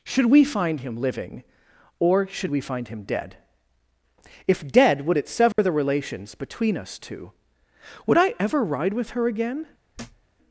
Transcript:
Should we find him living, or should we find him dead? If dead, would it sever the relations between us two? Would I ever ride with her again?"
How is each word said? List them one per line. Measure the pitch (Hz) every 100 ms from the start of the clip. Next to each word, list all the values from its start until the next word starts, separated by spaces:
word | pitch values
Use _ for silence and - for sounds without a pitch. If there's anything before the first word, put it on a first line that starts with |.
Should | - - 240
we | 294
find | 294 214 170 151
him | 127 117
living, | 131 117 110 123 - _ _ _ _ _
or | 170 190 190
should | - 175
we | 143
find | - 127 120
him | 113
dead? | 104 113 - - _ _ _ _ _ _ _ _ - - -
If | 185 143
dead, | 226 254 139 143
would | 160
it | -
sever | - 233 214
the | 185
relations | 151 139 143 139 98 104
between | - 139 - 220 165
us | 95 -
two? | - 110 87 _ _ _ _ _ - - -
Would | 294
I | 370 -
ever | 208 302
ride | 190 135 175
with | 214 233
her | 247 240
again?" | 214 233 277 320 _ _ - - _ _ _ _